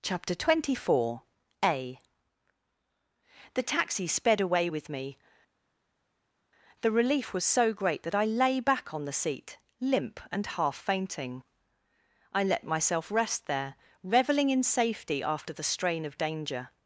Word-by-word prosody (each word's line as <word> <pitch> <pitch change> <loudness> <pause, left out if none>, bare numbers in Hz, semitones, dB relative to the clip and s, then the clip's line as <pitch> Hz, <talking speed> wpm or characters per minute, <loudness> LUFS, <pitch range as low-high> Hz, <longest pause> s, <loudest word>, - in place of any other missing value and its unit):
CHAPTER 180 -1 -2
twenty 300 - +1
four 115 -1 +2 0.4
A 130 -1 0 1.5
THE 255 - 0
taxi 195 -5 0
sped 215 +5 +3
away 180 -2 +2
with 155 -3 -5
me, 135 -2 -8 1.6
the 225 - +3
relief 245 +4 +2
was 180 -2 -1
so 235 -3 +5
great 190 -7 -1
that 165 +4 -4
I 205 +1 +3
lay 260 +4 +2
back 260 - +1
on 150 -2 -5
the 140 - -7
seat, 140 - -3 0.2
limp 260 -4 -1
and 200 +2 -2
half 145 -7 -1
fainting. 145 -10 -4 0.9
I 195 +1 +2
let 195 - 0
myself 160 +1 +1
rest 225 +1 0
there, 135 -1 -3 0.3
revelling 265 +7 +4
in 260 -1 +3
safety 225 - +1
after 155 +1 -3
the 155 - -11
strain 165 0 0
of 150 -1 -9
danger. 150 -5 -4
180 Hz, 140 wpm, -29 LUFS, 150-235 Hz, 1.6 s, so